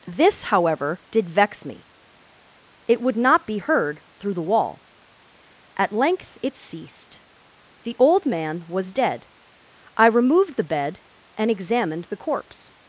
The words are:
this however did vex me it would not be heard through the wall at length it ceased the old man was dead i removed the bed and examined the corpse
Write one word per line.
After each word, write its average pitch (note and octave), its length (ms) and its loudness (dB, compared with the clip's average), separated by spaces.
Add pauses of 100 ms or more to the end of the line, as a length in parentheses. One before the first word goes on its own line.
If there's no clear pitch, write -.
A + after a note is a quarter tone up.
this C#4 360 2
however E3 580 0 (100)
did G#3+ 180 0
vex G3+ 360 0
me A#2+ 220 -14 (1000)
it A#3 140 2
would A#3+ 160 0
not C4 280 2
be G#3+ 140 -4
heard F3+ 440 -2 (180)
through G3+ 140 -4
the F3 80 -4
wall D#3+ 420 -2 (920)
at G3 160 -2
length D4 480 -2
it - 140 -6
ceased - 680 -16 (640)
the A#3 160 -8
old E4 260 6
man E3 420 -2
was F#3 240 -4
dead F#3 360 -2 (680)
i A3+ 120 6
removed B3+ 500 2
the A3 60 -2
bed D3+ 360 -4 (380)
and A3 120 0
examined F#3 560 -2
the G3+ 120 -8
corpse - 540 -6 (160)